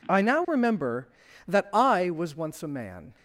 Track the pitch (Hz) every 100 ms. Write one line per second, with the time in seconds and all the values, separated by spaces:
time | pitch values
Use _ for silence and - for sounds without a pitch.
0 | - 196 208 294 349 285 233 214 135 120
1 | 131 _ - - - 202 202 214 262 196
2 | 180 160 170 143 156 - 156 139 104 90
3 | 78 -